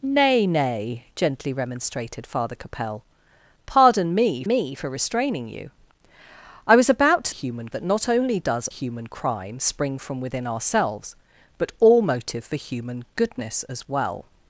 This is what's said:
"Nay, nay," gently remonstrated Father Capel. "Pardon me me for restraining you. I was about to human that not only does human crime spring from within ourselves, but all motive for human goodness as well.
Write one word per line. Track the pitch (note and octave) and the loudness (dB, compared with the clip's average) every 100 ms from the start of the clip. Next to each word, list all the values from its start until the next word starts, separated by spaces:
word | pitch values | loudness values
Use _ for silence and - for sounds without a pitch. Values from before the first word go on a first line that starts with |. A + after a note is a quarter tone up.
"Nay, | C4+ C#4 C4+ B3+ G3 | 2 4 6 4 4
nay," | D#3+ C3+ A2+ A2 A#2+ _ | 2 2 -2 -4 -8 _
gently | - E3+ C3+ D3 | 0 0 0 -6
remonstrated | C3 C3 B2 - C3 A#2 - | -4 -6 -4 -6 -6 -8 -10
Father | - C3+ A#2 | -6 -4 -4
Capel. | B2 - - A2+ G#2+ _ _ _ _ _ _ - | -8 -14 -6 -6 -6 _ _ _ _ _ _ 0
"Pardon | C4+ C4 A3+ E3+ | 6 8 6 0
me | F#3 A#3 B2+ C#3+ | 2 2 0 0
me | B3 C#3 | 0 0
for | - C#3+ | -6 -6
restraining | C3 - A3+ C#4 E3 A2+ | -4 -4 -2 -2 -4 -6
you. | G#2+ G2+ _ _ _ _ - - - - - | -10 -14 _ _ _ _ -20 -20 -20 -20 -12
I | - A#3 | 6 6
was | B3+ | 6
about | A#3+ C#4+ F4 | 4 4 2
to | - | 0
human | - C3 A#2+ A#2 | -6 -8 -6 -8
that | - | -6
not | F3 G#3+ - | -2 0 2
only | A#3+ B3+ G3+ | 0 2 0
does | D3 C#3 - | 0 -2 -4
human | - B2+ A#2 A#2 | -6 -8 -6 -10
crime | - C#3 A2 F#2+ B2 | -4 -4 -4 -8 -4
spring | - - C#3+ C3+ | -4 -2 -4 -4
from | - C3 | -8 -8
within | B2+ B2+ B2 | -6 -6 -6
ourselves, | A#2 - A3+ C#3 G#2 - - _ _ _ _ | -4 0 0 0 -4 -14 -18 _ _ _ _
but | - _ | -6 _
all | A3+ A#3+ | 6 8
motive | G3 B2 - A#2 | 4 0 -2 -8
for | - D3+ | -6 -8
human | - B2 A#2+ B2 B2 | -6 -8 -6 -10 -10
goodness | - A#3 - A2 - - | -2 -2 -2 -6 -6 -6
as | B2 - | -10 -4
well. | C3+ G#2+ G2+ - _ | -2 -2 -4 -12 _